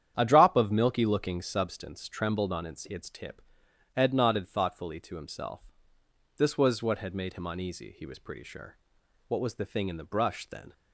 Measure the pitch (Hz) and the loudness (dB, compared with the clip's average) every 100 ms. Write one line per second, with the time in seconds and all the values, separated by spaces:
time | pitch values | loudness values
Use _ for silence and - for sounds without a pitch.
0 | _ - 117 147 180 131 107 107 123 123 | _ -2 6 8 10 6 4 4 2 2
1 | 110 104 - 87 - 101 90 - 71 73 | 2 2 0 -6 -4 -4 -4 -6 -14 -14
2 | - - 107 107 101 85 82 76 - 90 | -16 -4 -2 0 0 -2 -6 -12 -12 -12
3 | - - - - _ _ _ _ _ - | -12 -14 -14 -14 _ _ _ _ _ 0
4 | 131 131 120 107 90 104 90 - 87 80 | 2 4 4 2 -2 -2 -2 -2 -10 -10
5 | - 85 73 - 55 - - _ _ _ | -10 -12 -12 -10 -10 -12 -18 _ _ _
6 | _ _ _ - 147 - 135 113 113 104 | _ _ _ -2 0 4 2 4 -2 -2
7 | 98 95 92 - 87 87 92 85 53 - | -4 -4 -6 -6 -8 -6 -6 -8 -16 -14
8 | 71 65 - 67 - - - _ _ _ | -14 -14 -14 -14 -14 -16 -16 _ _ _
9 | _ _ _ 107 120 - 101 110 95 82 | _ _ _ -4 -4 -6 -6 -4 -4 -6
10 | 76 104 113 - - - - _ _ | -6 -2 -2 -4 -14 -16 -18 _ _